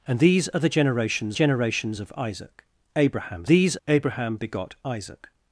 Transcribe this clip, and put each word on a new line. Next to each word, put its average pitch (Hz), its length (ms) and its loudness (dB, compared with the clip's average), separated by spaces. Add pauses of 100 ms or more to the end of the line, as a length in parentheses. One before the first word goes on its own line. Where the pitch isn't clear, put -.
"And 123 120 -2
these 180 300 4
are 175 100 -4
the 156 100 2
generations 117 680 0
generations 120 680 0
of 101 180 -12
Isaac, - 480 -10 (300)
Abraham's 113 560 -2
these: 180 280 4 (120)
Abraham 127 500 0
begot 107 380 -8 (100)
Isaac. 117 440 -10 (220)